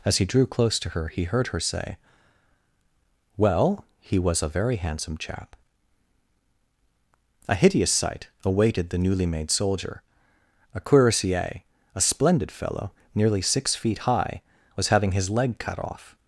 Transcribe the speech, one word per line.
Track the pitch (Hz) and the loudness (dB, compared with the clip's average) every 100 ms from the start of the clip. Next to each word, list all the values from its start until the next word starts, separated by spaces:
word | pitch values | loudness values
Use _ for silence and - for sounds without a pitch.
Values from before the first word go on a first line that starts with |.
As | 104 - | 0 0
he | |
drew | 95 131 127 | 2 2 2
close | - 117 - | 2 0 0
to | 85 | -6
her | 85 80 | -6 -6
he | - | -4
heard | 85 120 123 | -2 -2 -2
her | 85 | -4
say," | - 90 - - _ _ _ _ _ _ _ _ _ _ _ _ _ - | -4 -6 -8 -12 _ _ _ _ _ _ _ _ _ _ _ _ _ 0
Well, | 104 85 151 202 _ _ | 2 4 2 0 _ _
he | - 98 | -2 0
was | 87 82 | 2 0
a | 78 | -2
very | 87 113 113 | -2 -2 -2
handsome | 82 78 - 78 | -4 -6 -8 -10
chap." | - - - - _ _ _ _ _ _ _ _ _ _ _ _ _ _ _ _ _ _ - | -10 -14 -16 -20 _ _ _ _ _ _ _ _ _ _ _ _ _ _ _ _ _ _ -4
A | |
hideous | 90 185 143 87 | 4 4 4 2
sight | - - - - _ | 0 -2 -8 -16 _
awaited | 98 95 113 104 87 | -2 2 2 2 -4
the | 90 | 0
newly | 92 95 | 0 2
made | 90 80 78 | 0 -2 -2
soldier. | - 101 95 - - _ _ _ _ _ _ _ | -2 0 -2 -6 -14 _ _ _ _ _ _ _
A | - | -12
cuirassier, | - 139 120 - 95 90 87 - _ _ _ | 4 6 6 4 0 -2 -4 -10 _ _ _
a | 98 | -2
splendid | - - 147 170 92 | -2 2 2 2 -2
fellow, | - - - 98 _ _ | -6 -8 -6 -8 _ _
nearly | 104 107 101 | 0 2 2
six | - 139 - | 0 -2 -2
feet | - 113 104 | -2 -4 -2
high, | - 117 - - _ _ _ - | -2 0 -2 -8 _ _ _ -6
was | 95 | 2
having | 107 98 | 2 2
his | 95 92 | -2 -2
leg | 113 131 107 | 0 -2 -4
cut | - - | -8 -8
off. | - - - _ | -8 -10 -18 _